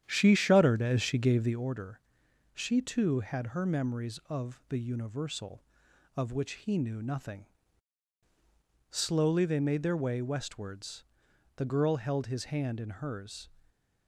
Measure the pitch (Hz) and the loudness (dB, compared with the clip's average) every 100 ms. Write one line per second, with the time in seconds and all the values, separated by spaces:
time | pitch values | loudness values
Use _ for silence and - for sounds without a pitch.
0 | - - 202 202 - 190 156 113 120 123 | -4 6 6 6 8 8 8 4 2 2
1 | - 131 127 120 113 117 131 117 95 110 | 2 2 4 4 2 -2 -4 -6 -10 -14
2 | _ _ _ _ _ - - 247 254 - | _ _ _ _ _ -12 0 0 0 0
3 | 202 131 104 131 117 156 185 151 127 120 | 2 2 0 -4 -4 -2 0 0 0 -2
4 | 117 113 _ 143 123 120 _ 127 117 120 | -6 -8 _ -6 -6 -10 _ -4 -2 -4
5 | 113 120 151 - 98 92 _ _ _ _ | -4 -6 -6 -6 -10 -14 _ _ _ _
6 | _ - 123 127 139 - - 202 117 110 | _ -6 -4 -2 -4 -6 -2 0 0 -2
7 | 117 139 - 98 101 _ _ _ _ _ | -4 -6 -8 -12 -16 _ _ _ _ _
8 | _ _ _ _ _ _ _ _ _ - | _ _ _ _ _ _ _ _ _ -6
9 | - 160 156 170 175 151 143 147 165 170 | -2 2 2 2 2 2 2 0 0 0
10 | 131 120 123 143 - - 101 98 - - | -2 -2 -4 -6 -6 -10 -12 -12 -14 -16
11 | _ _ _ _ _ - 131 139 151 156 | _ _ _ _ _ -8 -2 2 2 0
12 | 113 139 117 127 - 147 135 117 110 95 | 0 -2 -2 -6 -4 -4 -2 -4 -8 -8
13 | 147 104 98 - - - _ _ _ _ | -8 -8 -10 -16 -18 -20 _ _ _ _